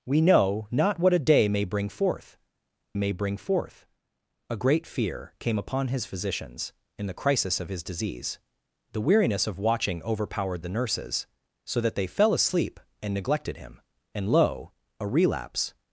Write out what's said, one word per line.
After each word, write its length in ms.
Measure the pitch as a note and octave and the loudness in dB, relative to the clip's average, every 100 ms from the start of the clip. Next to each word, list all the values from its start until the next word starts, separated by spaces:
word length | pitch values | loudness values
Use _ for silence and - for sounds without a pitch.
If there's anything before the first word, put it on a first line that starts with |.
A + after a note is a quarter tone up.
we 140 | - D3 | 2 4
know 480 | D#3+ E3 G2 G#2 G#2 | 6 6 6 0 -2
not 280 | B2 F#3 F3+ | 0 2 4
what 140 | F3+ | 2
a 60 | F3 | 4
day 280 | C3 C#3+ G#2 | 6 6 6
may 160 | G#2 | 2
bring 260 | G2+ G#2 G2+ | 0 -2 -4
forth 480 | - F#3 F#2 - _ _ _ _ _ _ | 0 0 0 -10 _ _ _ _ _ _
may 160 | G2+ G2+ | -2 -2
bring 260 | F#2 G2+ G2 | 0 -2 -2
forth. 480 | - F#3+ F#2 - _ _ _ _ _ _ _ | 0 -2 -2 -14 _ _ _ _ _ _ _
A 80 | A2+ | -2
great 300 | B2+ D#3+ - | 2 2 0
fear 480 | - G2+ B1+ C2 _ | -2 -2 -4 -12 _
came 200 | A#2+ G#2+ | -2 -2
upon 300 | - C3 C3 | -2 -4 -2
his 160 | B2+ | -4
physicians 680 | - F#2 G2 - C2 A#1+ - _ _ - | -4 -4 -4 -4 -8 -10 -12 _ _ -8
in 100 | G2+ | -8
the 80 | |
crisis 440 | F#2 C#3 C#3+ F#2+ - | -2 0 0 -2 -4
of 100 | F2 | -4
his 140 | F#2 | -6
disease. 560 | - E2+ G#2+ B1 - - _ _ _ _ _ | -6 -6 -6 -6 -10 -12 _ _ _ _ _
The 80 | A2 | -4
weariness 460 | A#2 G#3+ D#3+ G2+ - | 2 4 4 0 -2
of 120 | F#2 | 0
watching 440 | G#2 A2+ - E2+ | 0 0 -2 -4
overpowered 600 | G2 G#2+ G#2 - G2 F2 | -2 -2 -2 -2 -2 -4
the 60 | F2 | -4
nurses, 580 | G2+ B2 - B1 - - _ _ _ | -4 -2 -4 -4 -8 -8 _ _ _
so 160 | - B2 | -4 -2
that 140 | A2+ | 0
they 120 | G#2 F#2+ | -2 -4
fell 260 | - G#3+ | 2 2
asleep 480 | E3 - F3+ A#2 - _ _ | 2 0 0 -2 -6 _ _
and 120 | G#2 | -4
neglected 440 | G2 F#2+ D3 - D2+ | -2 0 -2 -2 -8
him, 240 | A#1+ A#1+ _ _ _ | -12 -18 _ _ _
and 180 | G#2 G2 | -4 2
lo! 420 | D3+ G#2+ C2 B1+ _ _ _ | 2 2 -2 -12 _ _ _
a 80 | G2+ | -2
relapse! 680 | C3 F3 D2 A#1 - - _ _ | 0 2 0 -6 -8 -8 _ _